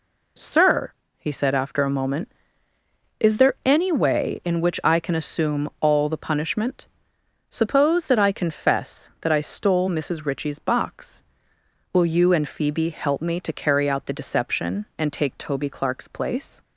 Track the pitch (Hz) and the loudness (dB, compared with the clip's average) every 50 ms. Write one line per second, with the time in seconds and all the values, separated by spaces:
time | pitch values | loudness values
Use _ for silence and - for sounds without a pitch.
0 | _ _ _ _ _ _ _ - - - - 311 370 359 - - - - _ _ | _ _ _ _ _ _ _ -14 -10 0 4 4 6 6 4 2 -2 -6 _ _
1 | _ _ _ _ _ 151 143 - 143 135 139 135 135 - - - 139 139 139 139 | _ _ _ _ _ -8 -4 0 0 0 0 0 -2 -2 -2 -2 0 0 0 -2
2 | 131 135 135 147 - _ _ _ _ _ _ _ _ _ _ _ _ _ _ _ | -2 -2 -2 -4 -6 _ _ _ _ _ _ _ _ _ _ _ _ _ _ _
3 | _ _ _ _ - 214 214 214 262 269 - _ _ 262 277 320 359 381 339 226 | _ _ _ _ 2 2 4 4 4 4 2 _ _ 2 2 4 2 2 2 2
4 | 165 139 123 104 - - 85 - _ 175 170 170 165 175 170 - - 151 165 170 | 2 2 2 0 0 -2 -4 -4 _ -2 -2 0 0 0 -2 0 0 2 2 2
5 | - - 170 160 160 - - - 160 151 151 143 147 - _ _ - 151 151 147 | 0 0 -2 -2 -2 -2 -2 0 0 0 0 -2 -2 -4 _ _ 2 2 4 4
6 | 147 147 156 - - - 156 147 160 - - 208 214 254 - - - _ _ _ | 2 0 -2 -6 -4 -2 -2 -2 -2 -4 -4 -4 -4 -4 -6 -10 -20 _ _ _
7 | _ _ _ _ _ _ _ _ _ _ - - 226 - - 277 285 311 339 349 | _ _ _ _ _ _ _ _ _ _ -2 -2 -2 2 4 4 4 4 2 0
8 | - - 254 220 202 202 196 - 180 165 - - - - 123 101 - - - - | 2 2 2 4 4 2 0 0 -4 -4 -4 0 0 2 2 2 -2 -6 -14 -16
9 | - - _ _ - 160 156 151 151 - - - - 202 185 180 180 190 180 156 | -18 -20 _ _ 0 0 0 0 0 -4 -10 -2 0 2 2 2 2 0 -2 -2
10 | 151 - 175 156 151 151 139 - - 151 147 - _ - 233 240 - 185 _ - | -2 -4 -6 -4 -2 -4 -4 -4 -4 -6 -6 -4 _ 0 0 0 0 -4 _ -18
11 | - - - - _ _ _ _ _ _ _ _ _ _ _ _ _ _ - 180 | -18 -18 -18 -18 _ _ _ _ _ _ _ _ _ _ _ _ _ _ 2 2
12 | 175 165 160 170 175 180 180 160 151 - - - 151 147 151 165 160 165 160 - | 2 4 2 2 4 4 4 2 0 -2 -2 -2 -2 0 0 0 -2 -2 -4 -4
13 | - 147 143 - 160 170 170 175 - - 156 - - 151 143 143 143 143 139 139 | -2 -2 -2 0 -2 -4 -4 -2 -4 -6 -8 -2 0 2 2 2 2 0 0 -2
14 | _ - - - 139 - - 131 120 - - - 170 175 185 202 208 _ _ - | _ -6 -6 -6 -6 -2 -2 -2 0 0 -4 -4 -4 -4 -4 -4 -6 _ _ -4
15 | 160 151 - - 151 135 _ - - - 139 135 143 139 - - 143 127 131 - | -4 -4 0 -2 -2 -2 _ -8 -6 -4 -4 -2 -2 -6 -4 -2 -4 -4 -4 -6
16 | - - - - 131 131 214 277 - - - - _ _ _ | -12 -18 -8 -6 -4 -4 -4 -4 -6 -10 -18 -20 _ _ _